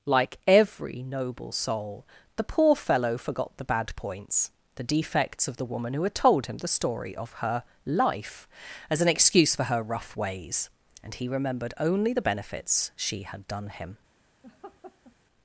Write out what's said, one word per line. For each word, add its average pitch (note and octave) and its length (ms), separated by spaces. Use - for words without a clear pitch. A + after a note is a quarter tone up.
Like C3 420
every F#3+ 600
noble B2+ 440
soul, G#2+ 540
the A3+ 80
poor D#4 320
fellow B2 420
forgot - 400
the C3 80
bad A2+ 300
points, - 540
the - 80
defects D3+ 640
of C3 100
the C3+ 80
woman A#2+ 280
who D3 100
had G3+ 120
told F3 320
him A#2 100
the F3 100
story A2+ 480
of - 220
her A#2+ 260
life D#3+ 640
as D#3 120
an E3+ 60
excuse E3 480
for C3 100
her A#2 180
rough A2+ 340
ways, F#2+ 540
and A2 120
he B2 120
remembered B2+ 520
only G3 340
the A#3+ 100
benefits - 720
she - 280
had G2+ 240
done G2+ 220
him. G2 280